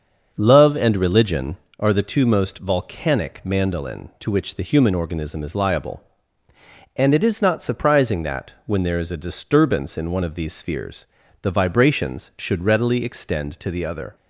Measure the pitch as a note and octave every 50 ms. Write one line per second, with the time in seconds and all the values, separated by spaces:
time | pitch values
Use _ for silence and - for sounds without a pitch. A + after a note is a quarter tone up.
0 | _ _ _ _ _ _ _ - G#2 A2 C3 C#3+ D3 D3 C#3+ - G#2 A#2 G#2 F#2+
1 | F#2 F2+ F2+ A2+ A#2 G2 E2 C#2 C2 C#2+ F2 - _ _ _ - G#2+ G#2+ G2+ G2+
2 | G2 - - C#3+ C3 A#2+ A2 G2+ F#2+ - - - F#2 F#2 F#2 F2+ - - - -
3 | - D#3+ D3 A2+ D#2+ C#2 - - - F#2 G2 F#2+ F#2+ F#2+ F2 D#2 C#2 B1+ G#1+ G1+
4 | G1+ - _ _ - A#2 G2+ G2 - - - - F2+ - - D3 C3 G#2+ F2+ F2
5 | E2 D#2+ F2 D#2+ D2+ D2 - D#2+ D2 C#2+ - G2 G2 F#2+ F2+ D2+ C2 - - -
6 | _ _ _ _ _ _ _ _ _ _ _ _ - - - - - _ _ -
7 | C3+ C#3 C#3+ D#3 F#3+ A#3 G#3 - G#3 F#3+ D#3+ D3 - - A#2+ - - D3 D3 C#3+
8 | C3 A#2+ A2 E2+ D#2+ D2+ C2+ B1+ - - - _ _ - G#2 F#2+ F2+ F2 E2+ E2+
9 | E2+ E2 F2 D#2 D#2+ F2 - - - _ D3 D3 D#3+ C3+ - D2 C#2 C2+ - -
10 | E2 E2 F2 F#2 F2 E2 D#2 F2 D#2+ D#2 - - - - D#2+ C2 G1+ G1+ - -
11 | - _ _ _ _ _ _ _ - G2+ F2 G2 F#2 F2+ E2+ A#2 B2+ D3+ C#3+ -
12 | - C2 B1+ - - - _ - - - G#2+ E2 F2 G#2 A2 A2 A#2+ A#2+ B2 B2
13 | A2+ B2 - - - - F2 D2+ D2 D2 D2 _ - - E2 F2 E2+ D#2 E2+ D2
14 | B1+ - - _ _